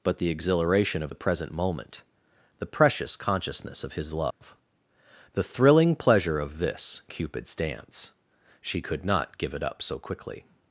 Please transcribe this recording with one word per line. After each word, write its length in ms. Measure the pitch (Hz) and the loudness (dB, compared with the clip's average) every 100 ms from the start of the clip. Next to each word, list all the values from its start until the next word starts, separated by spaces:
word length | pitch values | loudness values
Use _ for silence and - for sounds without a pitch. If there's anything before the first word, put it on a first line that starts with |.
But 140 | 95 87 | 0 0
the 120 | 87 | -2
exhilaration 720 | 78 87 87 85 98 104 82 | 0 0 2 4 4 2 -2
of 80 | 73 | -6
the 80 | |
present 380 | - 98 82 82 | -4 -2 -2 -4
moment, 500 | 80 92 78 - - _ _ _ _ _ _ | -2 -2 -4 -10 -20 _ _ _ _ _ _
the 80 | 98 | -12
precious 500 | - 147 - 64 - | 4 4 4 -8 -6
consciousness 680 | - 95 - - - - | -2 -2 -2 -8 -10 -10
of 120 | 69 | -8
his 180 | - 76 | -6 -4
love, 420 | 78 73 - - - _ _ _ _ _ - - | -2 -4 -6 -20 -20 _ _ _ _ _ -20 -8
the 100 | - | -6
thrilling 520 | - - 131 156 165 | -6 4 8 8 6
pleasure 440 | 160 - 107 85 76 | 4 6 6 4 -2
of 200 | 73 78 | -4 -2
this 440 | 85 - - - _ | -4 -2 -8 -10 _
Cupid's 460 | - 80 62 - | -8 -6 -6 -10
dance 580 | - 80 58 - - - _ _ _ _ _ | -6 -4 -6 -12 -12 -12 _ _ _ _ _
she 200 | - 92 | -6 -6
could 240 | - 76 | -4 -6
not 340 | 90 92 62 - | 0 0 0 -6
give 160 | 71 | -6
it 80 | 71 | -4
up 180 | 71 - | -6 -6
so 180 | - 65 | -8 -8
quickly. 460 | - - - - _ _ _ | -8 -10 -8 -14 _ _ _